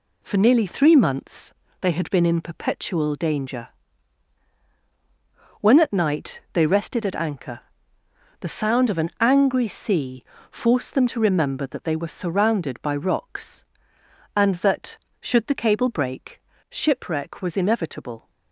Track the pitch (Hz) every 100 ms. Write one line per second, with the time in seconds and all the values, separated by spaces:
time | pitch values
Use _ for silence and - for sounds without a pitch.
0 | _ _ - 196 220 247 196 - 294 320
1 | 165 131 - - - _ _ _ 185 160
2 | 170 185 170 170 170 - - - - 170
3 | 151 143 160 147 135 123 117 _ _ _
4 | _ _ _ _ _ _ _ _ _ _
5 | _ _ _ _ _ _ 202 285 320 196
6 | 160 151 - - _ - 156 196 - 240
7 | 196 - 160 139 - 117 _ _ _ _
8 | _ _ _ _ 170 - 214 240 254 165
9 | 160 _ 233 277 277 254 220 - - 180
10 | 131 131 _ - - - 233 247 - 277
11 | 254 240 214 185 143 135 135 127 - 160
12 | 165 - 180 180 220 214 143 127 151 143
13 | 175 143 _ - - - _ _ _ _
14 | _ _ _ - 202 175 202 170 - -
15 | _ _ - 233 - 277 226 208 240 196
16 | 131 131 - - _ _ _ - - 254
17 | - 151 139 - 180 196 185 233 - -
18 | - 113 _ _ _